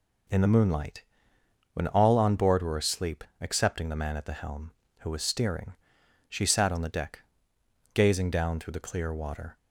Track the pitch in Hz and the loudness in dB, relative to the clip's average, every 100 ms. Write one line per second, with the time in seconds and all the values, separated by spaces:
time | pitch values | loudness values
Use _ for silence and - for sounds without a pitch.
0 | _ _ _ 98 98 113 104 76 71 - | _ _ _ 2 6 6 4 0 -6 -14
1 | _ _ _ _ _ _ _ - 85 98 | _ _ _ _ _ _ _ -4 0 4
2 | 110 117 107 101 95 92 85 78 - - | 6 6 4 4 4 4 0 -4 -4 -4
3 | 87 76 - _ 85 - 107 - 85 78 | -6 -6 -14 _ -6 0 0 0 -6 -4
4 | 76 76 73 76 78 73 80 _ _ _ | -4 -6 -8 -10 -10 -10 -12 _ _ _
5 | 82 80 - - 113 82 - - _ _ | -8 -6 -4 -2 -2 -4 -10 -18 _ _
6 | _ _ _ - 98 - 98 85 82 - | _ _ _ -4 0 2 2 0 -4 -6
7 | 71 - _ _ _ _ _ _ _ - | -8 -12 _ _ _ _ _ _ _ 4
8 | 104 92 92 87 82 82 - 80 - 92 | 4 4 0 0 -2 -4 -6 -10 -8 -6
9 | 80 78 76 73 80 - _ | -6 -6 -8 -10 -14 -16 _